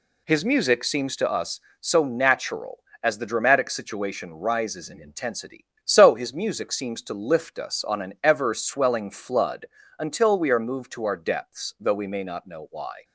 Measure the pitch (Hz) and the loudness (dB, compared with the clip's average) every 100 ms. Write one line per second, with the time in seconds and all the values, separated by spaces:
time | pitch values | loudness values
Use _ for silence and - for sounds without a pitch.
0 | _ _ - 156 196 285 135 120 - 147 | _ _ 0 0 2 0 2 0 0 -2
1 | 135 - 127 95 85 - _ _ - 165 | -4 -2 0 0 -4 -8 _ _ 2 2
2 | 143 120 131 - - 87 53 - _ - | 2 2 4 4 0 -8 -8 -14 _ -2
3 | 117 104 110 113 120 135 - - - 104 | -2 -2 -4 2 6 4 4 -8 -8 -6
4 | 101 98 90 80 101 117 110 92 82 87 | -4 -6 -12 -4 -2 -2 -4 -8 -14 -16
5 | 76 - 123 101 - - _ _ - - | -16 -10 -8 -8 -12 -20 _ _ 4 10
6 | 190 117 123 135 214 135 104 - 127 113 | 10 8 -4 -4 -4 -4 -6 -6 -6 -8
7 | - 104 110 160 - - - - - 104 | -8 -8 0 0 0 -12 -8 -8 -4 -4
8 | 95 - 151 143 127 110 - 139 127 117 | -6 0 2 2 0 -2 -6 0 0 0
9 | 101 - - 123 85 64 - _ _ - | -6 -12 -2 0 0 -4 -16 _ _ -10
10 | 156 - 226 196 156 117 113 135 123 - | -8 2 2 4 4 2 2 -6 -8 -6
11 | 107 92 82 82 - - - _ 107 101 | -4 -2 -2 -4 -6 -12 -12 _ -2 -2
12 | 98 98 95 87 92 80 76 76 65 50 | -2 -6 -6 -10 -10 -16 -12 -10 -10 -10
13 | _ | _